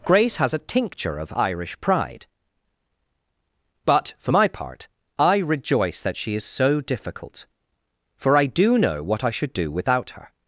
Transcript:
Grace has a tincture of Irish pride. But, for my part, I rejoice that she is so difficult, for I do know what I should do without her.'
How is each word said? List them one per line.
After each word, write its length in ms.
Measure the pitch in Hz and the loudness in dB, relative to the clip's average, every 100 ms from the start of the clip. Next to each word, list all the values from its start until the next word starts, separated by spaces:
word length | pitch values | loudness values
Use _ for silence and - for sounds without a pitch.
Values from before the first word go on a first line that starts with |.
Grace 340 | - 190 233 - | 4 4 4 2
has 160 | 135 | 0
a 60 | 151 | 0
tincture 580 | - 247 240 - - 76 | -2 -2 -2 -6 -6 -6
of 140 | 78 | -6
Irish 440 | - 101 87 87 - | -2 -2 -2 -8 -4
pride. 460 | - 180 69 62 - _ _ _ _ _ _ _ _ _ _ _ _ _ _ _ | 0 0 -2 -10 -20 _ _ _ _ _ _ _ _ _ _ _ _ _ _ _
But, 280 | - 147 - - | 2 2 0 -8
for 120 | - | 0
my 200 | 175 214 | 2 2
part, 400 | - 67 64 - _ _ - | -2 -12 -14 -20 _ _ 2
I 200 | 156 202 | 2 4
rejoice 640 | 160 151 - 127 92 - | 0 -2 2 2 2 0
that 160 | 98 90 | -4 -4
she 180 | - | -4
is 100 | 104 | -2
so 360 | - - 131 147 | -2 0 2 2
difficult, 680 | 139 127 - - - - - _ _ _ _ _ _ _ | -2 -4 -4 -12 -14 -14 -16 _ _ _ _ _ _ _
for 200 | 135 147 | 2 4
I 100 | 143 | 2
do 320 | 165 214 240 | 2 2 4
know 240 | 123 76 | 2 -2
what 220 | 80 107 | -4 -2
I 60 | 123 | -2
should 220 | - 147 | -4 -6
do 180 | - 80 | -4 -2
without 400 | 80 131 127 - | -2 0 -2 -2
her.' 200 | - - _ | -16 -20 _